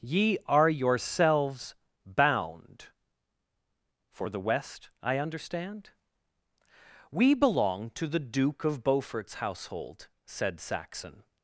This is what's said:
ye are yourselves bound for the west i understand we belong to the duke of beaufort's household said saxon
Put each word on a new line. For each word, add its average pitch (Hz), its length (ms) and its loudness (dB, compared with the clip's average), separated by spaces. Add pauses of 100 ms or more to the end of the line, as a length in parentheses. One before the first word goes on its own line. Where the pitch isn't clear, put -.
ye 190 460 2
are 151 220 6
yourselves 139 1040 2 (300)
bound 98 840 0 (1200)
for 104 200 -6
the 98 100 -4
west 110 500 -2 (120)
i 131 180 0
understand 170 720 -8 (1200)
we 247 220 6
belong 113 580 2
to 160 160 -6
the 160 120 -2
duke 135 440 0
of 147 180 -2
beaufort's 135 540 -2
household 87 720 -8 (160)
said 92 360 -4
saxon - 640 -8 (200)